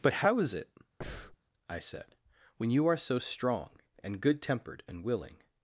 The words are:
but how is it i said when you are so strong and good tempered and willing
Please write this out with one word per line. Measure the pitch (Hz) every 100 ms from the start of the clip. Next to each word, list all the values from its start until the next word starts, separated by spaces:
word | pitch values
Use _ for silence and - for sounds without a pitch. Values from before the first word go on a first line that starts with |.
but | 143
how | - 196 240
is | 151
it | 87 - _ - _ - - - - _ _ -
i | 85
said | - - - _ _ _ - _
when | 117
you | 131 160
are | 165
so | - 123
strong | - - 127 110 67 - _ -
and | 95 101
good | 139 147
tempered | - 123 - 78 -
and | 87
willing | 98 113 - - _ _